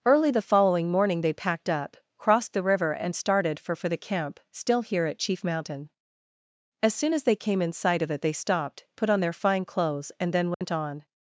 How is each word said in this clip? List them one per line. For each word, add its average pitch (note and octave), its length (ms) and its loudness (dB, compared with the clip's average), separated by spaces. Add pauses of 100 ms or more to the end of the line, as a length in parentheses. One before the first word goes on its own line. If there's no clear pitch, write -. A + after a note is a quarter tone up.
Early D4+ 280 4
the A#3+ 100 2
following F#3 480 4
morning F3+ 320 2
they D#3+ 120 0
packed E3+ 360 -4
up, D3+ 260 -4 (220)
crossed A3+ 360 2
the F#3+ 100 0
river, F#3 280 2
and E3+ 240 -4
started F3+ 440 0
for - 160 -4
for F3 120 -6
the E3 140 -2
camp, E3 380 -6 (120)
still A#3+ 300 0
here F3+ 240 -2
at D3 140 -4
Chief - 240 -4
Mountain. D#3 460 -6 (920)
As A3 140 2
soon D#4 180 0
as D#4+ 140 -2
they A3 100 4
came G3 260 -2
in E3+ 120 0
sight F3 280 0
of D#3 80 -2
it D3 120 -4
they D#3+ 100 0
stopped, D#3 540 -4 (100)
put G#3+ 140 -2
on G#3 100 2
their E3+ 140 0
fine F#3+ 320 0
clothes, D3+ 520 -4
and F3+ 140 -2
then F3 200 0
went F3 200 -6
on. D3+ 320 -4 (240)